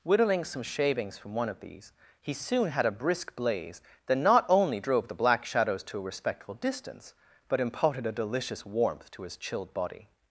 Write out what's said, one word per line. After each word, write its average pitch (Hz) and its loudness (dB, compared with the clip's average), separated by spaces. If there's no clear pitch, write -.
Whittling 196 4
some 131 -6
shavings 123 0
from 104 -12
one 113 0
of 98 -8
these, 87 -16
he 147 -4
soon 240 0
had 131 2
a 113 4
brisk 147 -4
blaze 95 -2
that 131 4
not 196 6
only 175 4
drove 120 2
the 98 -8
black 117 4
shadows 107 0
to - -10
a 101 -4
respectful 95 -6
distance, - -8
but 131 0
imparted 127 0
a 110 0
delicious 113 -4
warmth 101 0
to - -12
his 87 -10
chilled 98 -8
body. 92 -6